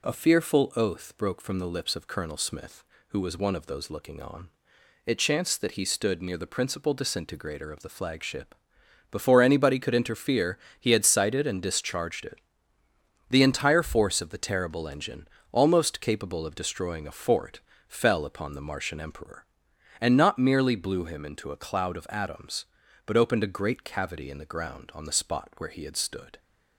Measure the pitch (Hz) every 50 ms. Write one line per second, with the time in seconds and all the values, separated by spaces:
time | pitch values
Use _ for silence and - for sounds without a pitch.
0 | - - 117 - - 160 165 165 160 - - 143 139 - - 117 117 104 82 -
1 | - - - _ 104 98 90 - - - 95 92 90 87 85 87 - - - 85
2 | - - - 101 87 80 73 - - - - 73 - - - - _ _ _ _
3 | _ _ - 101 90 87 80 87 101 101 95 82 - - 69 69 - - 78 73
4 | - - 76 73 67 - - 87 87 82 _ _ _ _ _ _ _ _ _ _
5 | _ - 113 - - - 147 156 180 - - - - 95 - - 95 - - -
6 | - 101 92 82 92 90 90 82 85 - - - 127 131 - - - 151 143 131
7 | 139 - - 95 82 - - 76 - 78 76 73 78 76 76 - - - - -
8 | 95 82 80 76 - - - - - _ - _ _ _ _ _ _ _ _ _
9 | _ _ - 101 - 135 127 123 123 131 143 135 131 139 131 127 - - 117 120
10 | 120 - 113 - - - 135 113 87 87 - _ - - - _ _ 123 117 110
11 | 104 - - 107 98 107 127 135 147 139 101 92 87 95 - - - - - 87
12 | 85 82 - - - - - _ _ _ _ _ _ _ _ _ _ _ _ _
13 | _ _ _ _ _ _ 127 131 135 135 131 - 143 143 156 170 160 - - 117
14 | 104 95 - - 90 80 - - - - 101 92 90 82 78 85 80 78 71 73
15 | - - - 73 - _ _ _ _ _ - 120 139 156 175 170 160 - - -
16 | - - 110 104 - 90 90 82 80 78 76 - 87 - - - 92 87 85 80
17 | 76 71 - - - - 120 80 - - - - _ _ _ _ _ _ - -
18 | - 117 98 82 76 69 _ - 85 73 73 71 71 73 73 69 - - 78 76
19 | 80 80 - - - - - - _ _ _ _ _ _ _ _ _ _ - -
20 | 113 120 123 139 160 202 - - 127 135 135 135 131 127 120 98 85 95 95 90
21 | 85 80 85 76 73 73 76 - - 73 71 _ - - - 95 92 92 87 85
22 | - - 101 107 101 85 - - - - - - - _ _ _ _ _ _ _
23 | _ - 104 117 117 - 123 110 104 101 92 - 98 107 131 - _ - - 98
24 | 95 87 87 76 71 67 69 69 71 _ - 82 82 71 65 64 60 - - 78
25 | 78 76 - - - - 82 - - - _ - 82 78 - 87 76 73 - -
26 | - - - - - - - - _ _ _ _ _ _ _